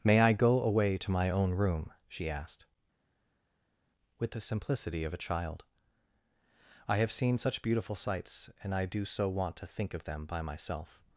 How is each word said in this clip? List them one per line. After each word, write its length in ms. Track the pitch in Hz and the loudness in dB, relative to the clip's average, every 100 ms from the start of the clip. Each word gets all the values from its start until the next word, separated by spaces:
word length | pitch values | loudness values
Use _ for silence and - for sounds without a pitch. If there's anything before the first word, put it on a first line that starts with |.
"May 160 | 107 110 | 6 6
I 140 | 113 | 6
go 260 | 104 120 127 | 6 6 4
away 380 | 117 107 101 95 | 4 4 2 0
to 140 | - | 0
my 180 | 92 92 | 2 2
own 220 | 92 95 | 2 2
room?" 420 | 92 101 80 78 - _ | 2 2 0 -4 -14 _
she 200 | - 80 | -8 -6
asked, 380 | 73 71 - - _ _ _ _ _ _ _ _ _ _ _ _ _ _ _ | -6 -8 -14 -18 _ _ _ _ _ _ _ _ _ _ _ _ _ _ _
with 120 | 117 | -6
the 100 | 113 | -2
simplicity 640 | - 107 - 135 - 82 | -2 -2 -2 -4 -2 -4
of 80 | 78 | -4
a 80 | 87 | -6
child. 420 | - 85 85 82 - _ _ _ _ _ _ _ _ _ - - - | -4 -2 -2 -8 -16 _ _ _ _ _ _ _ _ _ -20 -16 -2
"I 120 | 104 | 0
have 120 | 110 | 0
seen 280 | - 123 123 | 2 2 2
such 220 | 135 - | 0 -2
beautiful 360 | 113 113 - 104 | 0 -2 -2 -4
sights 520 | - 92 - - - - | -2 -4 -4 -6 -8 -8
and 100 | 98 | -4
I 120 | 95 | -2
do 200 | 95 104 | -2 -2
so 240 | 101 - 101 | -2 0 0
want 280 | 95 92 - | 0 -2 -4
to 100 | - | -10
think 280 | - 104 | -6 -6
of 100 | 82 | -6
them 220 | - 76 76 | -6 -8 -6
by 160 | 85 | -6
myself." 600 | 80 76 - 78 78 - _ | -6 -4 -4 -4 -8 -18 _